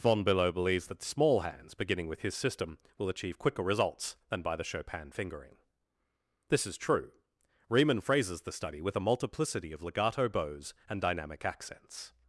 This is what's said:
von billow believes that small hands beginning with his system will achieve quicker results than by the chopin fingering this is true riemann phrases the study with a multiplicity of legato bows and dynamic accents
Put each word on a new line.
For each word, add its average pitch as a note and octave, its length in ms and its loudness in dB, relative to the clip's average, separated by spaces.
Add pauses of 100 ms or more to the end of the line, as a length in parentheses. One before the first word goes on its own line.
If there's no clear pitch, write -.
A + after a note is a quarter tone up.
von A2 220 6
billow F#2 280 6
believes F2+ 360 2
that - 160 -12
small C#3 380 4
hands - 340 -8
beginning F2+ 320 -2
with D#2 160 -6
his G2 100 -2
system E2 460 -4 (180)
will G2+ 100 -2
achieve F#2 300 -4
quicker - 240 -2
results F#2+ 560 0 (120)
than F2+ 120 -2
by E2 140 -2
the E2 80 -6
chopin D#2 480 -8
fingering D#2 480 -8 (920)
this - 180 2
is F#2 120 -8
true - 340 0 (560)
riemann B2+ 320 6
phrases G2+ 420 0
the F#2 100 -8
study D2+ 280 -8
with F#2 160 -2
a F#2+ 100 0
multiplicity A2+ 680 -2
of D2+ 80 -12
legato G#2+ 480 0
bows D2+ 440 -4 (140)
and G2+ 140 -4
dynamic D#2+ 420 -2
accents - 720 -10 (160)